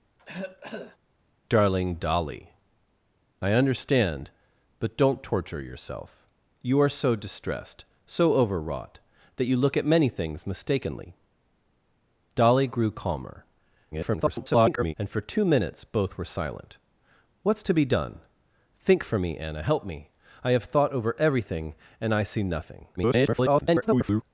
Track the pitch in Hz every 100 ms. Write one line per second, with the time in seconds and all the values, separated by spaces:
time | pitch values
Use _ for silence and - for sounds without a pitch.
0 | _ _ - 170 190 - - 214 - _
1 | _ _ _ _ _ 113 101 95 90 85
2 | 80 85 76 60 - _ _ _ _ _
3 | _ _ _ _ 95 110 135 123 - 135
4 | 95 71 69 _ _ _ _ _ 113 -
5 | 135 135 - 104 85 80 65 64 - 57
6 | - _ _ _ _ _ 123 139 143 -
7 | 135 113 98 - - 64 - - - _
8 | _ - 170 123 110 90 78 69 - -
9 | _ _ _ - 127 127 135 - 147 165
10 | 135 - 80 78 - 92 - 139 87 60
11 | 50 - _ _ _ _ _ _ _ _
12 | _ _ _ - 117 127 135 120 110 -
13 | 95 73 62 - _ _ _ _ _ 78
14 | 85 104 151 - - 117 113 - 82 78
15 | 104 110 - - 196 143 80 - - 110
16 | 95 - 87 - 76 52 - - _ _
17 | _ _ _ _ 196 214 - 165 135 107
18 | 65 53 _ _ _ _ _ _ - 190
19 | - 107 90 78 78 78 78 151 95 76
20 | 76 _ _ - 127 123 - 147 143 135
21 | 110 - 156 131 - 85 78 - - _
22 | 113 107 104 113 98 78 - 50 - -
23 | 107 123 135 117 131 143 147 165 - 127
24 | 113 107 -